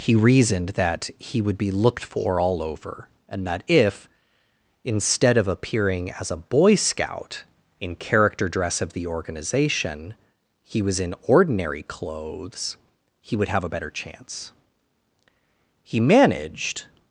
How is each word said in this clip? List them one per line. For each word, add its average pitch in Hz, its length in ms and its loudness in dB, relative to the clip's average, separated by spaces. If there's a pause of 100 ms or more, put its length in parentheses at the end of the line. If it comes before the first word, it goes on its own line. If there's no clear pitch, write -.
He 120 140 4
reasoned 110 540 4
that 85 500 -2
he - 220 -4
would 104 180 -2
be 101 100 -2
looked 101 340 0
for - 360 -2
all 87 240 0
over, - 440 -10 (220)
and 101 160 -6
that 90 220 -4
if, 123 420 2 (760)
instead 120 540 2
of 101 100 2
appearing 92 720 -2
as - 120 -8
a 85 60 -4
Boy 160 360 4
Scout - 680 -4 (360)
in 90 160 -6
character 107 540 2
dress 87 320 -2
of 90 120 -6
the 87 120 -6
organization, 82 1080 -4 (480)
he - 180 -2
was 95 180 0
in 87 140 -4 (140)
ordinary 101 560 2
clothes, 82 920 -10 (420)
he - 160 -6
would 104 140 0
have 98 140 0
a 87 60 -6
better 78 220 -6
chance. - 600 -14 (1300)
He - 160 -2
managed 120 880 2 (240)